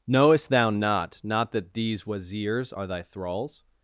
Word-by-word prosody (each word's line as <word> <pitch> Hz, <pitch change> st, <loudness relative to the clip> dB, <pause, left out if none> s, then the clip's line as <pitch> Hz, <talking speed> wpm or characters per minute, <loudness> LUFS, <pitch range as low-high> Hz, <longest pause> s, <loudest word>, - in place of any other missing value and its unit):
Knowest 145 Hz, +4 st, +6 dB
thou 120 Hz, -4 st, +5 dB
not 105 Hz, -4 st, 0 dB
not 110 Hz, +2 st, 0 dB
that 95 Hz, -5 st, -5 dB
these 110 Hz, -4 st, -3 dB
Wazirs 105 Hz, +5 st, -4 dB
are 95 Hz, 0 st, -7 dB
thy 90 Hz, -2 st, -5 dB
thralls? 90 Hz, 0 st, -8 dB
105 Hz, 155 wpm, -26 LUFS, 95-115 Hz, -, Knowest